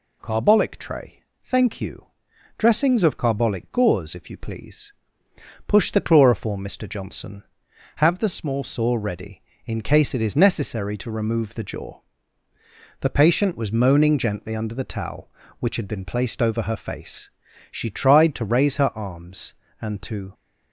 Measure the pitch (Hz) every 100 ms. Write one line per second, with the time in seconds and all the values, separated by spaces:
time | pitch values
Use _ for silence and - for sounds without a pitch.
0 | _ _ - 110 135 220 139 - - 65
1 | - _ _ _ _ 254 254 - 80 -
2 | _ _ _ _ _ - 226 220 277 247
3 | 170 - 120 110 113 98 - - 247 107
4 | 80 85 - - - 95 92 - - _
5 | _ _ _ _ - - - 208 - -
6 | - 160 135 117 110 101 98 - 101 101
7 | 95 - 104 98 _ _ _ _ - -
8 | 170 180 214 - 151 139 135 - 117 120
9 | 101 87 - - _ _ - 113 - 151
10 | 147 123 110 135 190 - - 113 101 104
11 | 120 110 107 117 110 - 101 - 60 -
12 | _ _ _ _ _ _ _ - - _
13 | 170 - 156 - 202 - 107 113 123 143
14 | 151 147 113 101 - 110 110 113 - 110
15 | 85 82 - _ - _ 120 - 101 101
16 | 92 123 127 - 117 110 110 110 - 78
17 | - - - _ _ - - - 117 -
18 | 131 147 160 - 104 120 143 - 139 110
19 | 101 85 87 92 - _ _ _ 110 104
20 | - 107 95 - _ _ _